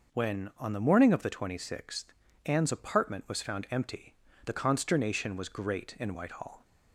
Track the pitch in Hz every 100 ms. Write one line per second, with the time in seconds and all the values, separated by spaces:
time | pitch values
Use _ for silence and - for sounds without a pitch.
0 | _ - 113 101 98 - 113 101 117 208
1 | 262 185 107 - 95 90 - - - -
2 | - _ _ _ - 147 156 123 - 208
3 | - 98 - 104 - 101 - 123 - 104
4 | - _ _ - - - 131 135 - 135
5 | 107 101 - 95 90 - 101 98 - -
6 | 113 85 87 - - - _ _ _